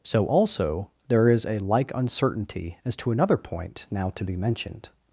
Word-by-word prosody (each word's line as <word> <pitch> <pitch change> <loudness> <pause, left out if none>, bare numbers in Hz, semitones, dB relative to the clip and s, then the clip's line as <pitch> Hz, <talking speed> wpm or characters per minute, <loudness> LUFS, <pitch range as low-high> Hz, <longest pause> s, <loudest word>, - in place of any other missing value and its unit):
So 110 -3 +2
also 155 - +1 0.2
there 115 -1 +6
is 120 -1 +5
a 110 0 -2
like 110 +7 +1
uncertainty 110 -8 -2
as 125 - -2
to 125 - -2
another 115 - +4
point - - -10
now 95 -2 -2
to 105 - -8
be 95 -1 -5
mentioned. 115 +5 -4
110 Hz, 175 wpm, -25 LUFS, 95-125 Hz, 0.2 s, there